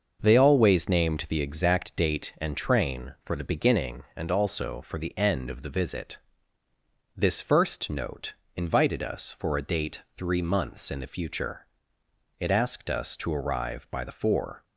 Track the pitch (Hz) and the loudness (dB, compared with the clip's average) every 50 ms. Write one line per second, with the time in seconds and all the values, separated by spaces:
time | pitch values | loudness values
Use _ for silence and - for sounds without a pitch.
0 | _ _ _ _ - 107 110 123 131 143 147 131 113 104 95 85 - - 92 85 | _ _ _ _ 4 6 6 8 8 8 8 8 8 6 6 6 4 4 4 4
1 | 85 82 78 76 - - 80 78 73 71 76 73 90 87 90 90 - - _ - | 4 2 0 -2 -4 -2 -2 -2 -2 -2 0 2 4 4 2 2 0 -6 _ 0
2 | 85 78 76 76 - - - - 80 78 69 - - - 127 113 85 69 65 64 | 0 0 0 -2 -4 -8 -8 -6 -6 -4 -4 -4 0 0 2 2 2 0 -4 -8
3 | 62 67 - _ _ - 85 71 69 - 87 73 - 123 120 92 67 62 60 64 | -10 -12 -16 _ _ -6 -6 -6 -2 -4 -4 0 2 2 2 2 0 -2 -8 -12
4 | - _ _ - 82 82 90 101 104 101 - - - 60 60 58 - - - 78 | -16 _ _ -8 -4 -2 0 0 0 0 0 -2 -4 -4 -6 -10 -10 -8 -6 -6
5 | 78 80 - - 101 104 87 67 64 64 65 65 71 73 - 95 90 73 - 60 | -6 -6 -4 0 0 0 0 0 -4 -6 -8 -8 -10 -4 -2 -2 -2 -2 -2 -6
6 | 50 - - - _ _ _ _ _ _ _ _ _ _ _ _ _ _ _ _ | -6 -10 -14 -16 _ _ _ _ _ _ _ _ _ _ _ _ _ _ _ _
7 | _ _ _ 101 104 92 - - - - 139 165 180 - - - - - 78 71 | _ _ _ 0 2 2 2 2 2 4 4 4 4 2 0 -2 -2 -4 -4 -4
8 | 60 - - - - - - _ _ _ _ - 87 82 92 120 156 143 85 65 | -4 -6 -8 -10 -10 -12 -12 _ _ _ _ -4 -2 0 2 2 2 2 0 -4
9 | 69 - - - - - - - - 82 76 73 71 - 85 80 78 73 - - | -4 -6 -2 -2 -2 -2 -2 -4 -4 -2 -2 -2 -2 -2 -2 -2 -2 -4 -6 -12
10 | _ _ _ - 92 87 90 90 85 82 95 98 76 58 - - - - 73 67 | _ _ _ -8 -2 -2 0 0 0 0 0 0 -2 -2 -4 -4 -4 -4 -4 -6
11 | 64 - - - 85 78 - - - 57 - - _ _ _ _ _ _ _ _ | -8 -8 -8 -8 -6 -4 -4 -4 -6 -6 -8 -12 _ _ _ _ _ _ _ _
12 | _ _ _ _ _ _ _ _ 92 85 95 107 120 123 - - - - 67 58 | _ _ _ _ _ _ _ _ -2 0 2 2 2 0 -4 -6 -4 -4 -4 -2
13 | 58 - - - - 85 78 71 65 71 67 64 60 58 58 58 - _ - 64 | -2 -4 -4 -2 -2 -2 -2 -2 -2 -2 -2 -2 -4 -6 -8 -10 -10 _ -8 -8
14 | 64 - - - - 110 101 69 50 50 - - _ _ _ | -8 -8 -8 -2 0 0 0 0 -2 -4 -12 -16 _ _ _